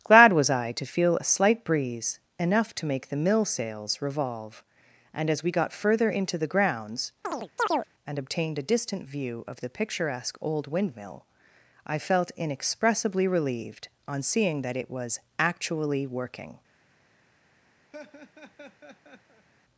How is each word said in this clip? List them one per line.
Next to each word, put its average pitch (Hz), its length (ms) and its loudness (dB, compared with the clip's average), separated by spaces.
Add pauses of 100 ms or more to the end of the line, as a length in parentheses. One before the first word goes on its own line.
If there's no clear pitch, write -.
Glad 226 300 10
was 143 160 4
I 120 240 0
to 135 120 -6
feel 170 320 2
a - 60 -2
slight 220 400 2
breeze, 123 540 -2 (220)
enough 196 360 2
to - 120 -4
make 135 220 -4
the 143 60 -4
mill 196 300 2
sails 107 560 -6
revolve; 127 640 -4 (500)
and 156 160 0
as 151 140 0
we 175 80 0
got 165 200 0
further 220 380 2
into 190 300 -2
the 151 80 0
grounds, 123 640 -2 (960)
and 143 100 -4
obtained 156 400 -4
a 143 40 -4
distant 202 460 -2
view 127 380 -6
of - 140 -12
the 123 100 -6
picturesque 151 720 -4
old 151 240 -2
windmill, 127 600 -4 (600)
I 151 140 -4
felt 180 360 0
inexpressibly 190 920 0
relieved 123 600 -2 (200)
on 139 160 -6
seeing 165 380 0
that 123 140 -4
it 127 140 -6
was 120 300 -6 (180)
actually 151 720 -2
working. 123 500 -8 (3250)